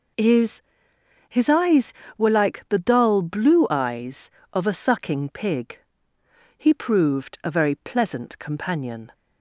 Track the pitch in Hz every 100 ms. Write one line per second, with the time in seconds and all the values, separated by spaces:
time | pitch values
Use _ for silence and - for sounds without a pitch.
0 | _ - 220 233 226 - _ _ _ _
1 | _ _ _ 247 240 302 359 302 - -
2 | - - 220 214 202 - _ 196 175 247
3 | 233 202 170 202 240 339 285 143 127 120
4 | 123 131 - _ _ 190 185 196 - 233
5 | - 143 143 - 208 139 117 - _ _
6 | _ _ _ _ _ _ 311 302 - 208
7 | 156 135 - - - 160 151 143 - 247
8 | 214 120 120 - - 147 - 165 127 113
9 | 110 _ _ _